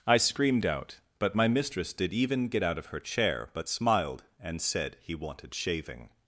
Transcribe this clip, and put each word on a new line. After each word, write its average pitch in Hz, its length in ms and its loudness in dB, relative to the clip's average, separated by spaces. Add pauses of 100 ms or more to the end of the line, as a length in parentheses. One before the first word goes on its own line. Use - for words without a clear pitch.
I 120 100 8
screamed 123 480 2
out, 71 340 -4 (200)
but 101 160 0
my 113 120 6
mistress 117 460 0
did 92 200 -2
even 127 340 0
get 110 160 0
out 85 140 0
of 78 100 -10
her 76 120 -8
chair, 73 540 -2
but 82 160 -6
smiled 92 560 0 (160)
and 85 220 -6
said - 400 -2
he 82 140 -6
wanted 76 380 -10
shaving. 71 560 -6 (180)